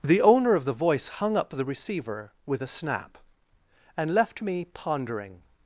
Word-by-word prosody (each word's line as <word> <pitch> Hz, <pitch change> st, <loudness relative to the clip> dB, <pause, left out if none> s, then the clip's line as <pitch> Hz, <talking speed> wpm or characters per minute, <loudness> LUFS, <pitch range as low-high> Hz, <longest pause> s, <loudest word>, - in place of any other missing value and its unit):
The 165 Hz, +6 st, +5 dB
owner 240 Hz, +1 st, +8 dB
of 160 Hz, -8 st, -1 dB
the 140 Hz, -, 0 dB
voice 150 Hz, +2 st, +1 dB
hung 210 Hz, 0 st, -1 dB
up -, -, -1 dB
the 135 Hz, -3 st, -3 dB
receiver 130 Hz, -, -6 dB, 0.2 s
with 135 Hz, -2 st, -2 dB
a 130 Hz, -, -5 dB
snap, -, -, -5 dB, 0.8 s
and 160 Hz, +1 st, -1 dB
left 230 Hz, 0 st, +2 dB
me 180 Hz, -4 st, -3 dB
pondering. 115 Hz, -, -5 dB
150 Hz, 170 wpm, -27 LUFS, 130-190 Hz, 0.8 s, owner